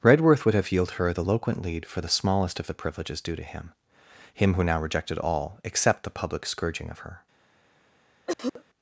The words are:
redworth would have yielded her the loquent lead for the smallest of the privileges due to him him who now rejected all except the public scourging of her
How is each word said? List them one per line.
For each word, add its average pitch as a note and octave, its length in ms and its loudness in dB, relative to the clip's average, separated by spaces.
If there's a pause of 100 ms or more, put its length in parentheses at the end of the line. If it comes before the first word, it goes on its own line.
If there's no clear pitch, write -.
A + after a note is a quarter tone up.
redworth D3+ 460 8
would G#2+ 80 4
have G2 180 0
yielded F2+ 220 0
her F2+ 180 0
the E2+ 120 -2
loquent A2+ 400 0
lead E2 220 -6
for - 180 -8
the E2+ 60 -10
smallest F#2+ 520 0
of - 80 -8
the D#2+ 60 -8
privileges - 460 -8
due E2 160 -6
to D#2 60 -10
him D#2+ 300 -14 (640)
him F#2+ 200 4
who F2+ 80 2
now E2 180 2
rejected D#2 380 -4
all E2 460 -4
except - 400 0
the - 80 -8
public - 340 -6
scourging D#2+ 440 -6
of D#2+ 100 -14
her - 240 -16 (1600)